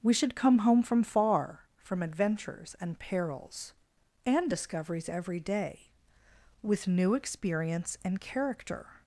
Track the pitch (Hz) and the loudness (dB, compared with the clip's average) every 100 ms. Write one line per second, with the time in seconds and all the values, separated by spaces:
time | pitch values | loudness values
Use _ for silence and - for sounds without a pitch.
0 | 220 233 277 - 262 247 220 240 233 240 | 4 4 2 2 6 6 6 4 4 2
1 | 220 214 214 180 135 - _ _ - 180 | 2 2 4 2 0 -12 _ _ -6 -4
2 | 165 160 202 214 - - 165 - 175 165 | -4 0 0 0 -6 -12 -16 -10 -8 -8
3 | - 185 170 135 - - - _ _ _ | -4 -2 -2 -6 -12 -14 -16 _ _ _
4 | _ _ - 285 349 - - 160 156 165 | _ _ 0 0 2 -4 -4 -8 -4 -6
5 | - 170 175 175 160 208 175 - _ _ | -4 -6 -6 -6 -4 -4 -4 -10 _ _
6 | _ _ _ _ _ _ 214 208 190 180 | _ _ _ _ _ _ -2 0 2 2
7 | 180 254 - - 190 160 165 170 - - | 4 2 -2 -6 -2 -2 -2 -4 -6 -8
8 | 185 190 - 262 277 233 - - - - | -6 -6 -6 -4 -4 -4 -10 -12 -12 -20